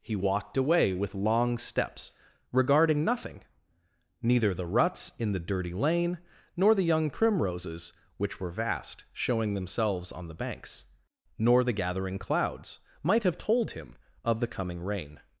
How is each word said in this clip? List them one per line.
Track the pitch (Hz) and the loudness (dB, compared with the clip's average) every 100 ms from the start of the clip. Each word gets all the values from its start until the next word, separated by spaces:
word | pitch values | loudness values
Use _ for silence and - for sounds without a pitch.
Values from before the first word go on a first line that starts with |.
He | - | -2
walked | 104 95 101 - 135 | 0 2 0 -2 -2
away | 131 170 110 | 2 2 2
with | 90 98 | 0 -2
long | 95 104 117 120 120 | 0 2 2 2 0
steps, | - - - - - _ _ _ _ | -2 -2 -2 -6 -10 _ _ _ _
regarding | 127 127 143 160 147 | 0 4 4 4 2
nothing, | 170 240 - 71 - _ _ _ _ _ _ _ | 0 -2 -6 -12 -20 _ _ _ _ _ _ _
neither | 117 123 107 | 2 4 4
the | 90 | 0
ruts | 87 107 170 - - - | 0 2 2 0 -6 -2
in | 110 | -2
the | 95 | -2
dirty | 85 95 90 | -2 -2 -2
lane, | 90 143 170 175 175 - - _ - | -2 0 0 -2 -4 -12 -20 _ 0
nor | 196 | 2
the | 208 | 4
young | 165 160 156 | 2 2 0
primroses | - 226 196 98 90 82 82 - - _ - | 2 2 2 0 -2 -6 -6 -8 -12 _ -4
which | 98 - | -4 -2
were | 90 | -6
vast | 90 113 82 - - - | -4 -2 -4 -6 -16 -16
showing | - - 113 110 | -6 -2 0 0
themselves | 101 92 - 107 92 87 | 0 -2 0 0 0 -4
on | - 85 | -8 -10
the | |
banks, | 80 127 71 - - - - _ _ _ - | -6 -6 -6 -8 -8 -10 -20 _ _ _ 2
nor | 113 123 | 6 6
the | 123 | 4
gathering | 101 90 92 95 95 | 0 0 -2 -2 -4
clouds | - 160 110 67 - - _ _ | 0 0 0 -4 -8 -10 _ _
might | 165 226 | 0 2
have | 190 - | 2 -2
told | - 240 214 | 0 0 0
him | - 67 - _ _ | -6 -12 -18 _ _
of | 120 113 | -2 0
the | 117 | -2
coming | - 90 87 | -2 -4 -4
rain. | 90 101 73 76 _ _ | -4 -4 -6 -14 _ _